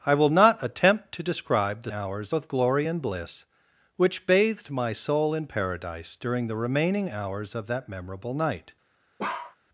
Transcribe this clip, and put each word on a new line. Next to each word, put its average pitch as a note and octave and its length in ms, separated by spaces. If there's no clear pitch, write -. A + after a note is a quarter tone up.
I C#3+ 120
will D3 140
not G3 340
attempt F#3+ 480
to - 120
describe A2+ 600
the G#2+ 80
hours G2+ 440
of D#3 140
glory C3 400
and E3 140
bliss F#2 440
which F#3 320
bathed G3+ 440
my B2 200
soul D3+ 440
in D#3+ 120
paradise F2 720
during B2 300
the A2 100
remaining D#3 540
hours G#2 440
of A2 120
that B2 200
memorable F#2+ 460
night. C#3 380